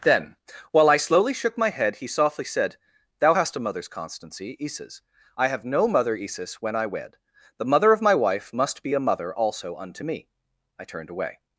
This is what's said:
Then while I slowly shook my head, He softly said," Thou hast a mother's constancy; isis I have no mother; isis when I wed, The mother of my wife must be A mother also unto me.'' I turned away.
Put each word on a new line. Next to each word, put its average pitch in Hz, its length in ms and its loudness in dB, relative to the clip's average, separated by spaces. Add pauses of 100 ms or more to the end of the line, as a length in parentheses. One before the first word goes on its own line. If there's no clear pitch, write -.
Then 107 320 2 (360)
while 156 180 8
I 147 80 6
slowly 190 360 2
shook - 240 -4
my 226 120 0
head, 110 280 -2
He 127 100 -12
softly 151 380 0
said," 104 320 -2 (420)
Thou 156 160 6
hast 170 240 0
a - 20 -6
mother's 98 300 -6
constancy; 87 760 -12
isis - 380 -12 (360)
I 131 100 2
have 127 180 -4
no 143 220 2
mother; 120 300 2
isis 92 440 -10
when 110 140 -4
I 110 120 -2
wed, 85 300 -8 (400)
The 117 80 -6
mother 156 280 4
of 214 80 2
my 208 140 4
wife 101 380 0
must 127 300 -4
be 139 120 -4
A 139 80 0
mother 90 340 -2
also 101 420 -4
unto 92 260 -12
me.'' 151 260 -8 (500)
I 92 60 -14
turned 82 260 -12
away. 87 280 -6 (200)